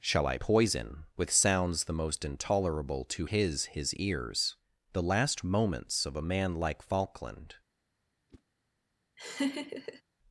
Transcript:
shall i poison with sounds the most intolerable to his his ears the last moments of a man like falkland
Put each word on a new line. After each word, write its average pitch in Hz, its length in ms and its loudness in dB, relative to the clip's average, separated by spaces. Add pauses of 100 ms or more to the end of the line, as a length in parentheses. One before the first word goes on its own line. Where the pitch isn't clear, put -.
shall 78 220 2
i 65 140 0
poison 69 680 2 (100)
with 87 160 0
sounds 90 540 4
the 85 60 -4
most 80 320 -2
intolerable 76 840 0
to - 200 -4
his 90 440 0
his 69 260 -4
ears 76 640 -2 (340)
the 92 100 0
last 101 400 2
moments 92 640 0
of 69 120 -4
a 80 100 -4
man 92 260 2
like 80 280 -2
falkland 85 760 -6 (2750)